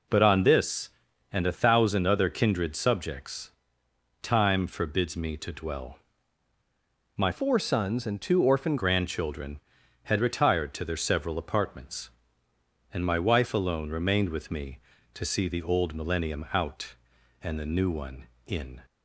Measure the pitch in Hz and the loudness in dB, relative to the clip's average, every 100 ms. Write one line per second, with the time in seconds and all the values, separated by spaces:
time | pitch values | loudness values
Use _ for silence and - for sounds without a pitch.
0 | _ 101 107 95 101 151 - - - _ | _ 6 6 6 6 4 2 -8 -12 _
1 | _ _ _ 98 90 87 120 117 110 98 | _ _ _ -2 -2 2 4 6 4 2
2 | 90 101 92 - 113 90 82 78 123 107 | 2 2 2 2 0 2 -2 0 0 0
3 | 80 69 - - - _ _ _ _ _ | -4 -10 -12 -14 -14 _ _ _ _ _
4 | _ _ - 117 101 95 90 - 82 87 | _ _ 0 2 4 2 -2 -4 -2 -2
5 | 87 85 80 78 - 78 80 69 65 - | -2 -4 -6 -6 -10 -8 -8 -8 -10 -16
6 | _ _ _ _ _ _ _ _ _ _ | _ _ _ _ _ _ _ _ _ _
7 | _ - 95 - 277 247 - 117 95 120 | _ 0 0 2 0 0 2 0 0 -2
8 | 117 101 - 180 131 135 165 147 92 92 | -4 -6 0 2 4 2 0 0 2 2
9 | 87 - 80 71 71 73 _ _ _ _ | 0 -2 -4 -6 -10 -12 _ _ _ _
10 | - 104 123 - 147 87 73 - 85 82 | -2 0 0 2 2 2 -2 -6 -6 -4
11 | - 90 80 80 - 107 95 - 67 - | 0 0 0 -6 -2 -2 -2 -6 -14 -14
12 | - _ _ _ _ _ _ _ _ 92 | -14 _ _ _ _ _ _ _ _ -4
13 | 90 85 92 120 120 107 92 80 76 80 | 0 2 4 4 4 0 0 -2 -4 -2
14 | 87 104 95 80 - 80 69 64 _ _ | 0 2 0 -4 -6 -8 -8 -12 _ _
15 | _ - 87 - 90 85 82 90 87 78 | _ -10 -6 -2 -2 -2 0 0 0 -4
16 | 78 90 80 76 73 95 76 - - - | -2 -2 -2 -6 -2 -2 -2 -8 -16 -16
17 | _ _ _ _ 87 78 76 85 95 78 | _ _ _ _ -6 -4 -2 0 0 -2
18 | 67 67 67 _ - 87 65 64 - _ | -8 -12 -18 _ -8 -6 -6 -14 -20 _